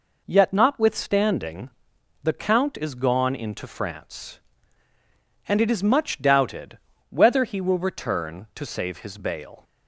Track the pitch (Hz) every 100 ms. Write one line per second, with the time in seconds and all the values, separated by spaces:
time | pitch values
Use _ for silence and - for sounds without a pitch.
0 | _ _ - 185 190 196 254 - 220 -
1 | - 202 214 196 80 82 123 _ _ _
2 | _ _ 151 151 - 220 277 - 151 123
3 | 127 127 127 131 110 104 - - 95 76
4 | - - - - _ _ _ _ _ _
5 | _ _ _ _ - 208 220 214 208 269
6 | - - 135 139 123 80 73 - _ _
7 | _ 139 220 262 247 196 185 180 185 -
8 | 127 90 80 82 104 - 147 - 90 87
9 | 104 98 90 82 71 - _ _